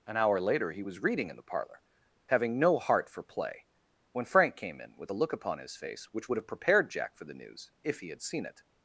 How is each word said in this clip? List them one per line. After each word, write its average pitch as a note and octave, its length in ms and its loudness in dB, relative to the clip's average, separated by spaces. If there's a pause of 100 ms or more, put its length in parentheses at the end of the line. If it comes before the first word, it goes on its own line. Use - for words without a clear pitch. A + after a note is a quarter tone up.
An A2 100 -2
hour G#2+ 240 6
later G#2 300 0
he F#2+ 120 -8
was F#2+ 200 -8
reading D3 280 0
in B1+ 60 -14
the A#1 60 -18
parlor, - 400 -6 (460)
having A#2+ 300 2
no D#3 200 4
heart A2 320 2
for - 120 -12
play, - 440 -8 (460)
when A#2+ 140 -4
Frank F3 300 6
came D#2+ 240 -10
in A#1 180 -16
with D2 140 -8
a G2+ 40 -4
look C3 200 0
upon F#2+ 260 -4
his C2 160 -14
face - 360 -12
which - 180 -8
would B2 100 0
have - 100 -6
prepared F3+ 420 4
Jack - 260 -6
for E2 100 -16
the D2 80 -14
news A1+ 380 -16 (100)
if - 200 -4
he F2 80 -10
had D2+ 120 -10
seen B2+ 240 -6
it. - 160 -16 (220)